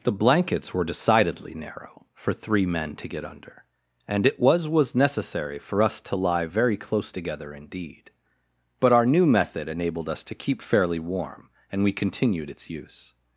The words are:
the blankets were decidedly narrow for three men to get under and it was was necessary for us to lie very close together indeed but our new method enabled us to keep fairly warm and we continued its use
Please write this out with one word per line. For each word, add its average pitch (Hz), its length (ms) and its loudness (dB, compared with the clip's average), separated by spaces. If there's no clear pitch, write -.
the 120 80 2
blankets 110 600 2
were 92 100 0
decidedly 90 680 2
narrow - 520 -14
for - 180 -4
three 104 320 0
men 80 300 -2
to - 120 -12
get 78 160 -8
under - 420 -16
and 101 180 0
it - 140 2
was 156 280 4
was 151 280 2
necessary 90 640 0
for 101 240 0
us - 180 0
to - 140 -4
lie 87 320 0
very 104 320 0
close - 340 -4
together 78 420 -8
indeed 76 600 -12
but 123 120 6
our 120 160 6
new 170 180 4
method 92 420 2
enabled 82 400 -4
us 80 140 -6
to - 160 -10
keep - 240 -4
fairly 87 380 2
warm 85 500 -8
and 98 100 0
we 101 100 4
continued 98 560 -2
its - 220 -14
use - 460 -14